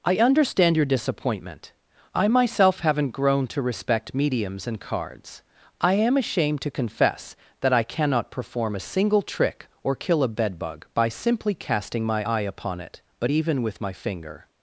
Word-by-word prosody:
I 180 +1 +2
understand 235 - +5
your 155 -1 +4
disappointment. 135 -4 -3 0.4
I 190 - +3
myself 220 -6 +4
haven't 150 -4 +1
grown 140 +1 +2
to 140 - -3
respect 115 -1 -2
mediums 115 -10 -1
and 110 -3 -5
cards. - - -8 0.4
I 180 +2 +4
am 225 +7 +3
ashamed 155 - 0
to 145 - -3
confess 120 -5 -1 0.2
that 130 - +2
I 120 -2 +5
cannot 140 -1 -1
perform 115 -4 -4
a - - -4
single 205 - +2
trick - - -2 0.2
or 135 -1 0
kill 165 -5 +1
a 130 - +2
bedbug 90 -8 -4
by 115 0 +3
simply 220 - -1
casting 110 - -3
my 110 -1 0
eye 110 0 0
upon 95 -2 -6
it, 80 - -15 0.2
but 120 +4 0
even 155 -3 +1
with 110 -3 -4
my 100 -3 -4
finger. 80 -6 -8
135 Hz, 170 wpm, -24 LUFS, 110-175 Hz, 0.4 s, understand